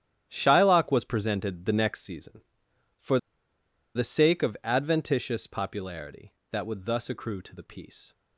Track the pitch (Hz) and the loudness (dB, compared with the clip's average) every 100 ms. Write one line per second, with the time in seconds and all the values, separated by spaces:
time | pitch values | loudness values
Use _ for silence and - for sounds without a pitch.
0 | _ _ _ - 139 147 196 175 - 131 | _ _ _ 0 6 6 8 6 4 0
1 | - 113 104 101 101 87 92 107 110 - | 2 -2 0 -2 -2 -4 0 2 0 -2
2 | - 80 - - _ _ _ _ _ _ | -12 -12 -12 -20 _ _ _ _ _ _
3 | - 131 _ _ _ _ _ _ _ 120 | -2 -2 _ _ _ _ _ _ _ -4
4 | 120 - 156 170 131 104 110 127 143 160 | -2 4 4 4 -2 -4 -2 0 2 0
5 | - 127 - 117 - - 98 101 92 85 | 2 -2 0 -6 -4 -6 -4 -4 -6 -8
6 | 73 - - _ _ 104 98 104 98 135 | -10 -14 -20 _ _ -6 -4 -6 -2 -2
7 | - 120 117 98 - 95 - - - - | -4 -8 -6 -6 -8 -16 -16 -16 -16 -16
8 | - _ _ | -18 _ _